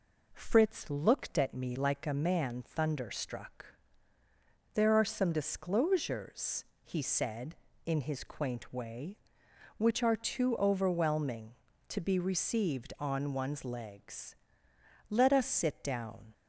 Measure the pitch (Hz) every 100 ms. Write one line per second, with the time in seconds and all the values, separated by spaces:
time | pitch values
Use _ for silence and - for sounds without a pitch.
0 | _ _ _ - - 226 220 - - 143
1 | 160 254 - - 135 127 127 123 139 143
2 | 156 139 160 180 131 120 - - 156 147
3 | 110 - - 101 98 _ - _ _ _
4 | _ _ _ _ _ _ _ - 214 220
5 | 208 - 180 156 - - - 202 330 370
6 | - 117 95 - - - - _ - 165
7 | - - 123 110 143 - _ _ - 160
8 | 131 139 - - 139 120 - 123 113 117
9 | 156 208 _ _ _ - - - 226 -
10 | 233 226 - - 254 240 202 196 185 170
11 | 156 151 143 117 110 120 _ _ _ -
12 | 170 185 180 180 - 226 196 135 - -
13 | 147 139 143 135 131 143 131 120 110 101
14 | - - - - _ _ _ _ - -
15 | _ 214 262 269 254 - 156 - - 123
16 | 113 104 107 -